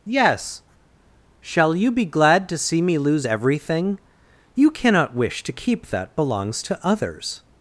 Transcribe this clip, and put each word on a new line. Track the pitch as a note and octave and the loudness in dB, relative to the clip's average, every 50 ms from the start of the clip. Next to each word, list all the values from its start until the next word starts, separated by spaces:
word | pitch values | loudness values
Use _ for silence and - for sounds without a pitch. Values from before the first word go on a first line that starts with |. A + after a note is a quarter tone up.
| _ | _
'Yes; | G#3 A#3+ C#4 B3 F3+ A#2+ - - - - - _ _ _ _ _ _ _ _ _ _ _ _ _ _ _ _ | -4 0 2 2 2 2 0 -6 -14 -14 -16 _ _ _ _ _ _ _ _ _ _ _ _ _ _ _ _
shall | - - - F3 D#3+ D#3 E3 | -18 -4 2 2 2 4 2
you | F3+ G#3+ C4 | 2 0 0
be | A#3 B3+ A3 | 0 0 -2
glad | D#3+ - D#3 D#3 D3+ E3 G3 F#3+ F3+ | 0 2 2 6 6 6 4 2 -2
to | E3+ | -8
see | D3+ - - E3 E3 | -6 -4 -2 0 0
me | F3 F3+ E3+ | 2 2 0
lose | D3+ C#3 C#3+ D3+ D3+ C3 | 2 2 2 0 0 0
everything?' | A#2 A2 G#2+ A#2 C3 D3 D3+ - - E3 E3 F3+ G3 G3+ F#3+ _ _ _ _ _ _ _ _ _ _ _ | -2 -2 0 2 0 0 0 -2 -2 -2 0 0 -2 -4 -6 _ _ _ _ _ _ _ _ _ _ _
'You | B3+ C#4 D#4 | 2 2 2
cannot | D#4 - - A#3+ G#3 F3 D3 A#2 A#2+ | 2 2 2 2 4 4 2 0 -2
wish | A#2+ A#2+ G2+ - - - | -2 -2 -2 -4 -8 -10
to | - B2+ | -10 -12
keep | - - B3 A#3 - - | -6 -2 -2 -2 -2 -4
that | - - F#2 F#2 - _ | -6 -6 -6 -6 -6 _
belongs | - D#3 C3+ A2+ G2 G2 G#2 A2+ - - | -4 -2 -2 -2 -4 -4 -6 -6 -8 -8
to | - G3 - - | -8 -8 -4 -2
others. | F3 G#3+ G#3 - F2+ D#2 - - - - - _ _ _ _ | -2 0 0 -2 -6 -6 -10 -12 -14 -14 -14 _ _ _ _